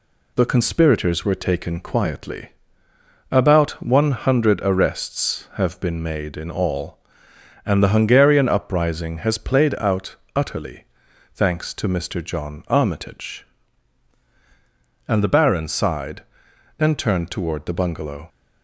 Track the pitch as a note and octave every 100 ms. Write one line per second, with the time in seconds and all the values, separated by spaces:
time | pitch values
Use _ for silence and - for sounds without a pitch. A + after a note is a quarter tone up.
0 | _ _ _ - A#2+ B2 - - D#3+ A2+
1 | F2+ E2+ G#2 F#2+ - F2+ - E2+ - A#2+
2 | F#2+ D2 - G1+ - _ _ _ _ _
3 | _ _ _ C3 C3 D3+ C#3+ - A#2 C3
4 | D3 C3+ - B2+ A2 G2+ G2 F#2 E2+ -
5 | - - - - - - F2+ - F2 E2
6 | E2 D#2 D2+ D2+ E2 E2 F2 C#2 D2+ _
7 | _ _ _ - - - - G2 G2 A2
8 | A2 B2+ D3 D3 B2+ G2 - F2+ E2+ D#2+
9 | E2 E2 A2+ A2 - C3 D3+ - G#2 F#2+
10 | - - _ C#3+ C#3+ E2 C#2+ B1 _ _
11 | _ _ _ - G2 E2+ - - G2 F2+
12 | - F2+ E2+ E2 D2 D2 - C3+ A#2 D#2
13 | - - - - _ _ _ _ _ _
14 | _ _ _ _ _ _ _ _ _ _
15 | - A2 G2+ D3 D3 F2 D#2 - G2 D2+
16 | C#2 D#2+ _ _ _ _ _ _ D#3 D3
17 | A#2 F#2 E2+ - E2 D#2 E2 F2 F2+ D#2+
18 | D2+ D2 D#2 _ _ _